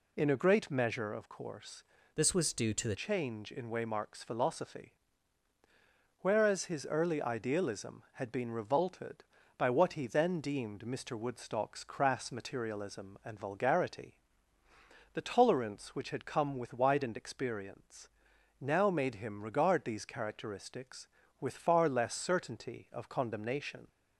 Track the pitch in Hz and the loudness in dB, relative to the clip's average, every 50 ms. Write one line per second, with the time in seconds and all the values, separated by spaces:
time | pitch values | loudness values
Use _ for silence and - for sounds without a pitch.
0 | _ _ _ - 156 147 143 120 - 185 202 220 - - 139 131 120 113 - 131 | _ _ _ 2 4 4 4 4 6 6 6 6 4 0 0 2 2 2 0 -2
1 | 110 104 110 113 - _ - - 120 113 107 104 - - - - _ _ _ _ | -4 -4 -4 -8 -10 _ -14 -10 -10 -10 -10 -12 -14 -16 -18 -18 _ _ _ _
2 | _ _ _ - 156 - - 185 151 - - - 120 110 107 - - 117 98 - | _ _ _ 2 2 4 4 4 2 2 0 0 0 0 0 0 0 -2 -2 -2
3 | - - 208 190 151 123 113 107 104 - - 139 120 113 113 117 117 113 110 104 | -2 -2 0 0 0 -2 -4 -6 -10 -10 -10 -10 -8 -4 -2 -2 -2 0 -2 -2
4 | 104 _ - - - - 123 113 131 160 - - 139 - - - - - _ _ | -4 _ -10 -18 -10 -8 0 0 0 0 0 -4 -10 -10 -10 -16 -16 -16 _ _
5 | _ _ _ _ _ _ _ _ _ _ _ _ _ _ _ _ _ _ _ _ | _ _ _ _ _ _ _ _ _ _ _ _ _ _ _ _ _ _ _ _
6 | _ _ _ _ - 185 208 220 214 208 196 185 - - 175 139 131 - - 156 | _ _ _ _ 0 2 4 6 6 4 2 0 -2 -6 -6 -6 -4 -2 0 2
7 | 170 175 160 147 - 120 117 113 101 123 139 175 190 135 104 98 - 123 117 113 | 2 2 0 0 0 -2 -2 -2 0 0 2 2 2 0 -2 -4 -8 -12 -14 -16
8 | - _ _ - 135 113 - 127 120 117 113 113 107 107 139 151 180 180 - - | -20 _ _ -8 -8 -4 -4 -4 -4 -2 -4 -6 0 2 2 2 2 0 -4 -10
9 | - - - - - _ _ _ _ _ _ - 143 127 123 151 180 175 - 156 | -12 -12 -12 -14 -18 _ _ _ _ _ _ 0 2 4 6 6 4 4 2 -4
10 | 135 107 - 151 156 175 185 165 139 143 143 139 120 107 104 98 - 117 131 120 | -6 0 2 2 2 4 0 -2 -2 -2 -2 -2 -2 -4 -8 -8 -6 -6 -6 -6
11 | - - 127 107 113 123 120 - - - - 110 107 - - - - - - - | -6 -8 -8 -4 -4 -6 -6 -8 -8 -4 -2 -2 -2 -2 -6 -16 -14 -14 0 2
12 | 139 135 127 - - - 135 113 - - - 127 113 110 107 104 104 101 - 113 | 4 4 4 2 -4 -8 -8 -8 -8 -6 -6 -4 -4 -4 -4 -4 -6 -8 -8 -12
13 | 101 95 98 - _ 120 104 92 113 98 101 101 123 127 156 180 156 - - - | -14 -14 -16 -14 _ -12 -10 -8 -8 -8 -4 2 4 4 4 4 2 -2 -4 -12
14 | - - _ _ _ _ _ _ _ _ _ _ _ _ - - - _ - - | -14 -16 _ _ _ _ _ _ _ _ _ _ _ _ -20 -20 -20 _ -20 -20
15 | - _ _ 165 - - - 240 247 240 185 131 117 107 104 - - - - 143 | -20 _ _ -8 -8 0 6 6 8 8 8 4 2 -2 -4 -8 -12 -8 -8 -8
16 | 120 - 156 131 - - - 160 147 143 139 127 120 - - 117 127 135 139 147 | -6 -4 -6 -6 -6 -2 0 0 0 2 -2 -6 -6 -8 0 4 4 4 4 4
17 | 139 120 104 123 _ - - - 139 123 113 101 98 98 - - _ _ - - | 0 -2 -6 -8 _ -12 -8 -4 -4 -4 -4 -4 -8 -10 -14 -18 _ _ -20 -20
18 | - _ _ _ _ _ _ _ _ _ _ _ 135 127 151 175 202 208 180 156 | -20 _ _ _ _ _ _ _ _ _ _ _ -2 0 2 4 4 4 4 2
19 | 135 131 113 95 110 110 104 104 104 110 104 147 156 185 185 147 - 123 110 104 | 0 0 -2 -4 -8 -8 -8 -6 -8 -2 2 4 4 6 4 2 0 -2 -6 -6
20 | - - - 135 113 107 107 - - 113 101 92 - - - 123 131 _ - - | -8 -10 -6 -6 -6 -6 -6 -6 -8 -8 -8 -8 -10 -12 -12 -12 -14 _ -16 -20
21 | - _ _ _ _ _ _ _ 147 127 - - - 175 170 170 165 156 131 123 | -20 _ _ _ _ _ _ _ -6 -6 -6 0 2 6 6 6 6 6 4 2
22 | 117 110 - - - - 185 175 - - 113 - - 131 117 - - _ - 123 | 2 0 -2 -6 0 0 0 0 0 -4 -12 -10 -10 -12 -12 -12 -16 _ -12 -12
23 | 110 - - - 131 113 113 107 107 113 131 143 - - - - 113 - _ _ | -12 -4 -2 -2 0 0 -2 -4 -2 -4 -4 -4 -4 -8 -10 -12 -18 -20 _ _
24 | _ _ _ | _ _ _